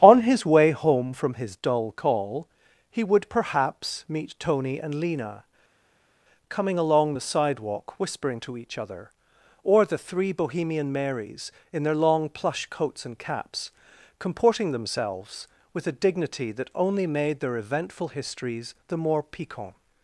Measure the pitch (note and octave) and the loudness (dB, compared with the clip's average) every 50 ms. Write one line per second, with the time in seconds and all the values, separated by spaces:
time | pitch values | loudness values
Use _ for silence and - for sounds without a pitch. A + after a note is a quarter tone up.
0 | F#3 G3 A#3+ B3+ A3 A#3+ C4 A3 - E3+ D#3 D#3 D3+ D#3+ C#3+ - - D#3+ C#3+ B2+ | 12 12 12 10 8 4 2 2 4 6 6 8 8 6 4 2 2 2 2 2
1 | B2+ B2+ C3 - - C3 B2 A2 B2 G#2 F#2+ _ - C#3 B2 A#2+ A2+ A2 - - | 0 -4 -6 -4 -4 -4 -4 -4 -8 -8 -8 _ -2 -2 0 0 -2 -4 -8 -2
2 | - D3+ A#2+ G#2 G2 G2+ A2+ D3 E3+ _ _ _ _ _ _ _ _ _ _ A#3 | 0 0 0 0 -2 -6 -8 -10 -10 _ _ _ _ _ _ _ _ _ _ -4
3 | A3+ F#3 G#3 G3+ G3+ _ - A#3 - - - D3 C3 - - _ - - - - | 0 2 2 2 2 _ -2 -2 -2 0 0 0 0 0 -2 _ -10 -10 -10 -10
4 | - - D#3 D#3 D3+ - - _ - E3+ D3+ C3+ C3 C3 C3 D3+ - D3+ D3 D3 | -8 -6 -6 -6 -6 -8 -14 _ -2 -2 0 0 0 -4 -6 -6 -6 -6 -4 -4
5 | E3+ F3 E3 C#3 A2+ G#2 G#2 G#2+ _ _ _ _ _ _ _ _ _ _ _ _ | -4 -4 -4 -4 -6 -8 -10 -14 _ _ _ _ _ _ _ _ _ _ _ _
6 | _ _ _ _ _ _ _ _ _ _ - - G3 F#3+ F#3 F3 E3 D#3 D3+ D3+ | _ _ _ _ _ _ _ _ _ _ -6 -4 -2 -2 0 0 2 4 4 4
7 | D3+ D3+ D3 C3 - - - D#3+ D3 D3 C#3+ - G#2+ G#2 G#2 G2+ _ - - _ | 4 4 -2 -4 -6 -2 0 0 0 0 -2 -4 -4 -6 -6 -6 _ -12 -8 _
8 | F#3+ - - - - C#3 B2 A2+ - - B2 A#2+ A#2 _ - C3+ A2 G2+ G2 F2 | -6 -6 -6 -6 -4 -4 -4 -6 -10 -10 -12 -12 -12 _ -10 -10 -10 -10 -10 -14
9 | G#2 - _ _ _ _ _ _ _ _ _ _ _ - G3 G#3+ G3+ - E3 D3+ | -16 -18 _ _ _ _ _ _ _ _ _ _ _ 4 6 6 6 4 0 -6
10 | - - F#3 F3+ G3 G3 F3 - E3+ B2+ C3+ F3 E3+ D#3+ D#3+ D#3 D3 C#3 C3+ C3+ | -6 -6 -2 -2 -2 -2 0 -2 -2 -2 -2 -4 -4 -2 -2 -2 -2 -2 -2 -2
11 | C#3 C#3 C3+ A#2 G#2 A2 - - - - _ _ _ _ - D#3+ D3 D3+ D#3 D3+ | -2 -2 -4 -6 -6 -10 -12 -14 -14 -16 _ _ _ _ -6 -2 -2 0 0 4
12 | D#3+ D#3+ D#3+ D#3+ D#3 D3 _ - - E3+ C#3 - - _ - - E3 C3 - - | 4 4 4 2 0 -4 _ -4 -4 -4 -2 -4 -10 _ -4 -4 -4 -4 -4 -8
13 | - B2 A#2 _ - - D3+ A2+ - _ - - - - _ _ _ - - - | -14 -14 -14 _ -8 -6 -6 -6 -8 _ -10 -12 -12 -12 _ _ _ -20 -20 -20
14 | - _ _ _ - F#3 F3 - - A#3 A3 - A3 E3+ C3+ A#2 A2 G2 - B2+ | -20 _ _ _ -6 -6 -2 4 4 4 4 4 -2 -2 -2 -4 -4 -4 -4 -2
15 | A#2 G#2 F#2+ F#2 G2+ - - - - _ _ _ _ _ _ - - E3+ C#3 - | -2 -2 -4 -6 -10 -14 -16 -18 -18 _ _ _ _ _ _ -6 -6 -6 -4 2
16 | - F#3+ E3 F3+ E3 - - - C3 A2 G#2 A#2+ C3 - _ - F3+ F#3+ G3+ G3+ | 2 2 2 2 -4 -4 -4 -6 -6 -6 -4 -6 -8 -8 _ 0 0 0 0 0
17 | F#3 E3 D3 D3 D3 D3+ D3+ C#3 - B2+ A#2+ A#2 G#2 G#2+ C3+ D3+ F3 G3 - - | -2 -2 0 0 0 -2 -2 -2 -4 -4 -4 -4 -4 -2 -4 -4 -4 -6 -8 -8
18 | F3 D3+ - C#3+ C3 - - - C3 B2 A#2 A#2 A#2 - - _ _ - F3 E3 | -8 -8 -6 -8 -8 -8 -10 -8 -6 -6 -6 -6 -10 -12 -18 _ _ -6 -6 -2
19 | D#3+ D#3 D#3 D3+ D3 _ - - D#3 _ - - G#2 F#2+ - _ _ _ _ _ | 0 0 0 -2 -2 _ -12 -12 -12 _ -12 -14 -14 -14 -16 _ _ _ _ _